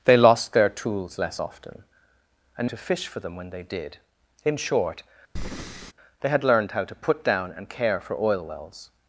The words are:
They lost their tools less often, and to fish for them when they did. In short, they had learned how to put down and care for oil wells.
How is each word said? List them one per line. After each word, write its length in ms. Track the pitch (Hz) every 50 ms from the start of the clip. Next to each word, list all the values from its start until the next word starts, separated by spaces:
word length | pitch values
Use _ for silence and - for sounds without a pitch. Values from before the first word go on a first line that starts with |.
| _
They 120 | - 127
lost 360 | 120 120 113 117 117 - - -
their 160 | 117 104 101
tools 500 | - - - 120 104 98 92 87 - -
less 200 | 90 82 - -
often, 440 | 82 - - - - - - - - _ _ _ _ _ _ _ _ _ _ _ _ _ _
and 120 | - 117
to 100 | 123 -
fish 300 | 107 - - 185 170 -
for 120 | - - -
them 160 | 95 85 87
when 140 | 90 90 90
they 140 | 92 90 90
did. 340 | _ 101 90 76 71 - _ _ _ _ _ _ _ _ _ _
In 120 | 151 151
short, 460 | 139 - - 147 120 92 80 78 - - _ _ - - _ _ - - - - - - - - - - - _ _ - _ _ _
they 80 | - 135
had 140 | 147 147 139
learned 300 | 131 120 113 107 95 -
how 120 | 110 95
to 100 | - -
put 300 | - - - 151 - -
down 260 | - 104 95 92 90
and 180 | 80 85 98 -
care 280 | - - 120 110 98 87
for 160 | - - 110
oil 300 | - 107 107 101 92 82
wells. 460 | 80 78 76 76 78 - - - _ _ _ _